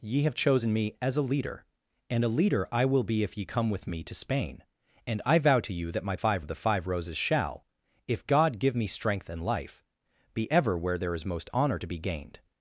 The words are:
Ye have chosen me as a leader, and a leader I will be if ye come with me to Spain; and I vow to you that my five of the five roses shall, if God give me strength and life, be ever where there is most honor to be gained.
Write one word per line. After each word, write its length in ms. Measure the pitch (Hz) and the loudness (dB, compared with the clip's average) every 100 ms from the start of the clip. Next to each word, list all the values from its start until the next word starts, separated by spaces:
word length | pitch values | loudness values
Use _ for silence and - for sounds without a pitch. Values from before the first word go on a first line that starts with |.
Ye 200 | 107 135 | -2 0
have 100 | 147 | 0
chosen 400 | - 139 131 113 | 2 2 4 4
me 220 | 110 107 - | 2 0 -2
as 160 | 127 | 0
a 60 | 131 | 0
leader, 420 | 131 143 - - _ _ _ _ _ | 0 -2 -4 -10 _ _ _ _ _
and 140 | 117 | 0
a 40 | 117 | 2
leader 400 | 117 202 120 90 | 2 2 2 0
I 140 | 110 | 0
will 180 | 135 135 | 2 2
be 180 | 107 110 | 2 0
if 140 | 104 - | 0 -4
ye 80 | |
come 240 | 95 - 113 | -4 0 0
with 160 | 101 | 0
me 180 | - 82 | -4 -6
to 120 | - | -6
Spain; 480 | - - 135 78 - _ _ _ _ | -6 -2 -2 -4 -8 _ _ _ _
and 160 | - 107 | -6 -4
I 120 | 120 160 | 2 4
vow 220 | 147 131 | 6 4
to 140 | 107 | 2
you 180 | 87 85 | -4 -2
that 120 | 98 | -2
my 120 | 98 | -2
five 300 | 92 110 98 | 0 0 0
of 80 | 76 | -4
the 80 | 80 | -2
five 300 | 113 101 87 | 0 0 0
roses 280 | 90 85 80 | -2 -2 -4
shall, 480 | - 151 78 - _ _ _ _ - | 0 0 0 -6 _ _ _ _ -4
if 180 | 117 - | -4 2
God 320 | 143 160 107 | 4 4 2
give 180 | 131 | 0
me 120 | 120 104 | 0 -2
strength 420 | - 110 98 - | 0 0 -2 -4
and 160 | 82 | -4
life, 400 | 87 104 69 - _ _ _ _ _ | -2 -2 -4 -16 _ _ _ _ _
be 160 | - 110 | -4 2
ever 280 | 165 131 87 | 2 4 0
where 200 | 87 90 | 0 0
there 160 | 90 | 0
is 120 | 85 82 | -2 -2
most 240 | 85 - | -4 -2
honor 260 | 123 143 87 | 0 0 0
to 80 | 87 | -4
be 120 | 87 | -4
gained. 420 | 90 78 71 - _ _ | -4 -6 -8 -20 _ _